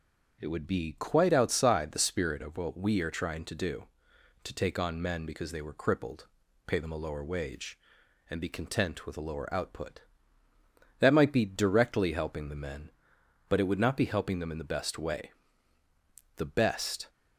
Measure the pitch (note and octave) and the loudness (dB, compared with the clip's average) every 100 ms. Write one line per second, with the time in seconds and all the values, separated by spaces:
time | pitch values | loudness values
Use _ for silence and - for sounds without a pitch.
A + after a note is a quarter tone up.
0 | _ _ _ _ D2+ E2 D2+ F#2 D#2+ - | _ _ _ _ -6 -6 -2 -2 -2 -6
1 | - D3+ F#3 D3+ A2 - B2+ G2 D#2 - | 2 4 6 4 4 4 4 4 0 -2
2 | - - E2+ D2 D#2 E2 E2 E2+ G2+ G#2 | -2 0 0 -2 -8 -6 -6 -2 0 2
3 | E2 - F2 D#2+ E2+ D#2+ F2+ C2 - _ | 0 -2 -4 -4 -10 -4 -4 -4 -12 _
4 | _ _ _ _ - - F#2+ F2+ F2 E2 | _ _ _ _ -14 -2 -2 0 -4 -2
5 | F2 E2+ D#2+ D#2 D#2+ D#2 D2+ - - F#2+ | -4 -4 -6 -8 -8 -8 -10 -2 0 0
6 | A#1+ - - _ _ _ - F2 D#2+ D#2 | -2 -12 -20 _ _ _ -4 -2 -2 -6
7 | D#2 D2 D2 F2+ D2 A#1 - - _ _ | -6 -6 -4 -4 -4 -8 -12 -14 _ _
8 | _ _ _ E2 E2+ - D#2+ - F2+ D2 | _ _ _ -6 -6 -6 -4 0 0 -2
9 | - - D#2 D2 - F#2 E2+ - - - | -10 -8 -6 -6 -4 -4 -4 -8 -12 -12
10 | _ _ _ _ _ _ _ _ _ _ | _ _ _ _ _ _ _ _ _ _
11 | B2+ D3+ C#3+ C3+ G2+ F#2+ G#2 G#2 B2 A2 | 6 8 6 4 0 2 4 6 4 2
12 | F2+ D#2+ D2+ D#2 D2 D2 C#2+ D2 D2+ _ | 0 0 -4 -6 -8 -8 -8 -10 -14 _
13 | _ _ _ _ _ F#2+ F#2+ F#2+ A#2 C#3 | _ _ _ _ _ 2 4 4 2 2
14 | B2+ G#2 - F#2+ E2 D#2 D2+ D2+ - - | 0 0 0 -2 -4 -6 -4 -4 -4 -4
15 | D#2+ D2+ - _ _ _ _ _ _ _ | -4 -4 -6 _ _ _ _ _ _ _
16 | _ - _ - D2 - A2 - - - | _ -20 _ -8 -4 2 2 2 -6 -8
17 | - _ _ | -12 _ _